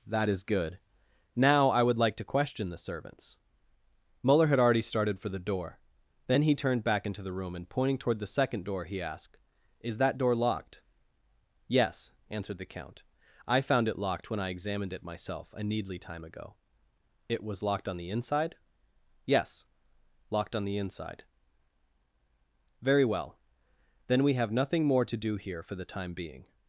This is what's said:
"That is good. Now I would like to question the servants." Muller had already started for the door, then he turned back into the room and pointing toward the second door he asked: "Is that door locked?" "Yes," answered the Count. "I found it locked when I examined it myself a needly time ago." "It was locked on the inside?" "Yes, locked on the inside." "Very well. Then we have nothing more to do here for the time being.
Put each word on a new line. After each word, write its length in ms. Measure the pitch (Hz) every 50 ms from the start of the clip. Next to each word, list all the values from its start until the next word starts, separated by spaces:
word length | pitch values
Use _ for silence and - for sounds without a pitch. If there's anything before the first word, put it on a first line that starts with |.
| _
"That 240 | 104 107 110 107 107
is 140 | 98 92 -
good. 360 | - 107 95 85 80 90 - _ _ _ _ _ _ _ _ _ _ _
Now 340 | 120 131 139 147 143 139 135
I 140 | 104 120 120
would 140 | 120 120
like 180 | 113 117 110 -
to 60 | - 107
question 460 | - - 139 143 135 - - 104 90
the 80 | 87
servants." 600 | - - - 87 80 - - - - - - - _ _ _ _ _ _ _ _ _ _ _ _ _ _ _ _ _ -
Muller 240 | 127 143 160 160
had 120 | 151 147 127
already 220 | 123 120 117 117
started 380 | 110 - - 110 107 104 98 95
for 100 | - 104
the 100 | 95 95
door, 400 | 90 101 101 92 85 80 - - _ _ _ _ _ _ _ _ _
then 160 | - 131 139 151
he 120 | 156 147
turned 280 | - - 131 127 120 107
back 240 | 120 107 101 -
into 160 | 104 98 -
the 100 | 95 95
room 240 | 92 95 95 90 85
and 120 | 87 87
pointing 300 | _ - 131 131 135 135
toward 220 | 127 - 123 117 107
the 80 | 104
second 380 | - - - 135 - - 104 90
door 200 | 104 98 92 85
he 160 | 82 101 92
asked: 360 | 87 80 78 - - - - _ _ _ _ _ _ _ _ _
"Is 180 | - 120 110
that 200 | 113 131 135 -
door 180 | 127 131 123 120
locked?" 460 | 117 120 120 98 - - _ - - _ _ _ _ _ _ _ _ _ _ _ _ _ _ _ _ _
"Yes," 440 | - 120 127 113 - - - - - _ _ _ _
answered 280 | 107 107 98 - 101
the 80 | 87 92
Count. 380 | _ - 92 71 - - - - _ _ _ _ _ _ - -
"I 140 | - 123 135
found 260 | 135 - 139 123 113
it 100 | 110 -
locked 320 | - 98 95 90 87 - -
when 100 | 113 104
I 100 | 95 92
examined 440 | 92 90 90 104 101 101 101 92 92
it 100 | - -
myself 500 | 87 85 - - - 87 78 - _ -
a 80 | -
needly 380 | 110 104 107 110 98 95 92 87
time 240 | - - 85 85 82
ago." 320 | 82 80 - - - - _ _ _ _ _ _ _ _ _ _ _ _ _ _
"It 160 | - 117 110 98
was 200 | 107 101 98 107
locked 240 | 101 101 95 -
on 100 | 104 90
the 120 | 87 87 87
inside?" 460 | 101 120 123 - 147 147 160 170 - _ _ _ _ _ _ _ _ _ _ _ _ _ _
"Yes, 400 | - 135 120 - - - - - _ _ _ _ _ _ _ _ _ _ _ _ _
locked 260 | 107 107 101 - -
on 100 | 110 101
the 120 | 98 101
inside." 460 | 104 101 95 - - 87 82 - - - _ _ _ _ _ _ _ _ _ _ _ _ _ _ _ _ _ _ _ _ _ _ _ _ _ _ _ _ _ _ _
"Very 240 | 117 131 139 143 135
well. 340 | 117 104 87 71 65 - _ _ _ _ _ _ _ _ _ _ _ _ _ _
Then 160 | - 127 131 139
we 100 | 143 135
have 180 | 127 117 104
nothing 340 | 107 123 135 - - 165 156
more 200 | 147 135 127 120
to 120 | - -
do 180 | 113 104 110 107
here 260 | 101 - 98 90 82
for 140 | - - 104
the 100 | 90 90
time 280 | - - 101 92 90 87
being. 320 | 92 85 78 65 65 - _ _ _ _